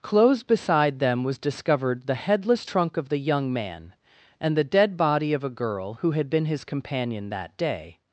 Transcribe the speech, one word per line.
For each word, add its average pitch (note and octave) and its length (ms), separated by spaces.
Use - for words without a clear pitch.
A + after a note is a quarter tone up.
Close A3+ 420
beside D3+ 560
them B2+ 240
was C3+ 140
discovered C3 680
the C3+ 80
headless G#3 500
trunk F3 340
of C#3+ 120
the D3 100
young C#3 340
man, F2+ 420
and D#3 160
the D3+ 80
dead G3 320
body D3+ 360
of C#3 100
a C#3 60
girl A2 460
who D#3+ 180
had C#3+ 180
been D#3+ 140
his D3+ 200
companion A#2+ 640
that F#2+ 280
day. G2 420